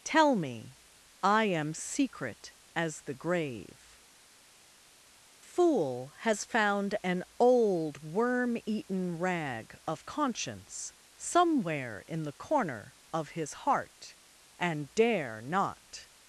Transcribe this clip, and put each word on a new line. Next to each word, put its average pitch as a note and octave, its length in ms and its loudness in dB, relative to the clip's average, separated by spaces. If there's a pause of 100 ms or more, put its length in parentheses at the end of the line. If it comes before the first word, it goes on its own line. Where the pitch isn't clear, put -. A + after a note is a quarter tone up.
Tell D4 320 6
me. B2+ 440 -6 (420)
I G#3+ 240 6
am D#3 280 0
secret - 800 -4 (220)
as D#3+ 280 -2
the D3 100 -8
grave!' D3 880 -6 (1400)
'Fool C#3+ 760 0
has A3 260 0
found G3+ 600 0
an F3+ 200 -2 (160)
old G3+ 640 4
worm A#3+ 600 0
eaten F#3 520 -2
rag D#3 600 -4 (100)
of D#3+ 180 -6
conscience - 880 -6 (220)
somewhere E3 920 0
in D#3+ 160 -4
the D3 100 -6
corner D#3+ 600 -2 (180)
of D#3+ 160 -4
his D#3+ 240 -6
heart, - 640 -2 (400)
and D3+ 380 -2
dare E3+ 440 2
not. C#3+ 680 -4 (180)